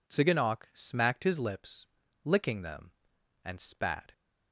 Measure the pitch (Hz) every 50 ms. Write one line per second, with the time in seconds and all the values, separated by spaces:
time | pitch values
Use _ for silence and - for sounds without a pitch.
0 | _ _ - - 143 165 175 151 123 110 110 - - _ _ - - - - 120
1 | 117 120 131 _ - 185 180 156 123 107 95 - - - - - - _ _ _
2 | _ _ _ _ _ 143 180 202 - - 113 101 87 80 76 71 - 90 _ _
3 | _ _ _ _ _ _ _ _ _ 90 90 90 - - - _ - 90 78 -
4 | - - _ _ _ _ _ _ _ _